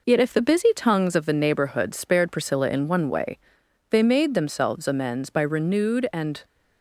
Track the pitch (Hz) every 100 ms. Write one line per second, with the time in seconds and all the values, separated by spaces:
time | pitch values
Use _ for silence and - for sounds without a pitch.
0 | - 240 247 - 240 339 466 440 240 196
1 | 185 170 156 151 147 147 139 127 110 -
2 | - 180 175 - - 135 135 139 147 180
3 | 147 80 - - _ _ _ _ _ 220
4 | 226 262 311 214 147 - 117 113 143 139
5 | 131 123 131 160 147 156 160 202 214 240
6 | 254 170 156 147 - _ _ _